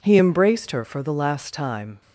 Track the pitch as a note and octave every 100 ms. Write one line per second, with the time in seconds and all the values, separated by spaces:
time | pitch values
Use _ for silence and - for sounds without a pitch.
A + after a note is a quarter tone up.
0 | G#3 G3+ F#3 E3+ G3+ A3+ - C3 A2 C#3+
1 | C#3 D3 C#3+ C#3+ - - C#3 G#2+ G#2 G#2
2 | _